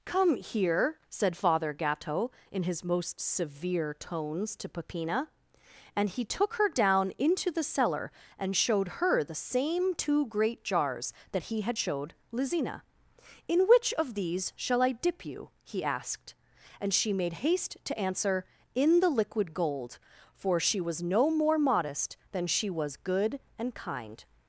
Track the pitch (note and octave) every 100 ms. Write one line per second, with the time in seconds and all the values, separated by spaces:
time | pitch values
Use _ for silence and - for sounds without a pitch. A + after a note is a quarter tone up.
0 | - F#4 F#4 A3 F#3 A3 F3+ E3 C4+ D#4
1 | _ - G3 E3+ F#3 D#3+ D3+ D3 D3+ D3+
2 | - D#3 B3 - _ F#3+ F3 E3+ F3+ F3
3 | F3 - - - D#3 C#3+ F3+ F3 D3+ D3
4 | - E3 D3+ D#3+ A3 - F3 - - E3+
5 | D#3+ G3 D#4 _ _ _ - - - -
6 | G#3 - A#3 - G#4 - G#4 E4 G3 F#3+
7 | F#3+ - D4+ F#4 F4+ D#4+ - - A3 D3
8 | - - - - F#3+ F#3+ - G#3 F#3+ -
9 | F4+ G#3+ D3 D#3 - B3+ D4 F4 F#4 F4
10 | - D4 B3+ G#3 A3 A#3 - F#3 C#3 A#2+
11 | - - - F#3 - A3 G3+ A#3+ - C#3+
12 | D3 - _ A#3 C4+ E4+ G3+ - _ _
13 | _ _ - - - E4+ F#4+ A#4+ - -
14 | C#4+ G3+ F3 F3+ - - - B3 B3+ A#3+
15 | F4 E4+ D3+ B2+ C#3+ _ - G3+ D3 B2+
16 | - - - - _ _ - - G3+ -
17 | A3 F#3+ F3 E3 D4+ F4+ - - - A3
18 | F#3+ F#3 G3+ F#3 - _ _ B3+ D4 F4
19 | F4 B3+ G#3 A3 F3 D#3+ D#3+ C#3+ A#2+ -
20 | _ - - _ G3 E3+ - G3+ E3+ D#3+
21 | F3 G3 D4+ D#4+ D4+ D#4 C#4+ G3+ D3+ D3
22 | - - _ F#3 F3 - G#3 E3 D3 -
23 | - F#3 G#3+ C4 _ - B3 - F#3+ C3+
24 | A2 A2+ - _